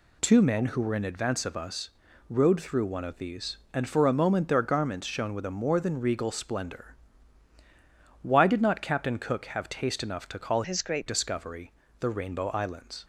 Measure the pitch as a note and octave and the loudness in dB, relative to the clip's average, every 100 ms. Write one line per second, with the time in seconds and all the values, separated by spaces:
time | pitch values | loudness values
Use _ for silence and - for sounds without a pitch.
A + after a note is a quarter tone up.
0 | _ _ - A#3+ E3 G#2+ B2 C3 A2 G#2+ | _ _ 6 8 8 4 0 0 0 0
1 | G2 F2+ A#2 B2+ - E2+ E2+ - - _ | -2 -2 -2 -2 -4 -6 -8 -10 -12 _
2 | _ - - B2 D3 F#3 - C3 G2+ F#2 | _ -20 -4 4 6 4 0 -2 -2 -4
3 | F2 - F2+ F2+ - - _ C3 B2 D#3 | -6 -8 -10 -8 -10 -12 _ -4 0 4
4 | C#3+ C3 F3 G3 D#3+ C#3 A#2 C#3+ D3 F#2 | 4 4 4 2 2 2 2 0 0 -4
5 | - - G#2+ G2+ G2 G2 A#2+ E3+ F3 C#3+ | -6 -4 -4 -4 -4 -4 0 0 0 0
6 | B2 A#2 A2+ - - G#2 F2+ - - - | 0 0 -2 -4 -6 -6 -6 -10 -18 -20
7 | - _ - _ _ - - - _ _ | -20 _ -20 _ _ -20 -20 -20 _ _
8 | - - B2 C3+ F3+ A3+ G#3+ F3 - D3 | -20 -14 4 6 6 6 2 0 -2 -2
9 | C3+ A#2 - A#2 - A2 G2+ - C3 - | -2 -4 -4 -6 -4 -8 -6 -4 -4 -4
10 | G#2+ F2+ - G2+ - A2+ A2 F3+ - D3+ | -6 -6 -8 -12 -2 -2 0 -6 -4 -6
11 | - A2 - F2+ F2 E2+ F2+ _ _ _ | -4 -4 -4 -6 -6 -12 -14 _ _ _
12 | B2 G#2 F#2+ F2+ F#2+ G#2+ G2+ E2 - - | -4 -2 -4 -4 -2 -2 -4 -6 -14 -16